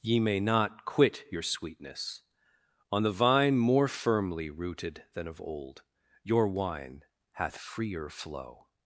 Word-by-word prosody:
Ye 115 +1 +3
may 105 -3 +2
not 110 0 +1
quit - - +4
your - - -5
sweetness; - - -5 0.7
on 100 +1 +2
the 110 - +3
Vine 130 +6 +5
More 125 +4 +5
firmly 95 - -1
rooted 85 +3 -8
than 85 - -7
of 80 -1 -12
old, 70 -3 -10 0.4
your 115 +1 +4
wine 80 -9 -5 0.3
Hath - - -4
freer 90 -10 -6
flow! - - -12
100 Hz, 135 wpm, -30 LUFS, 80-115 Hz, 0.7 s, Vine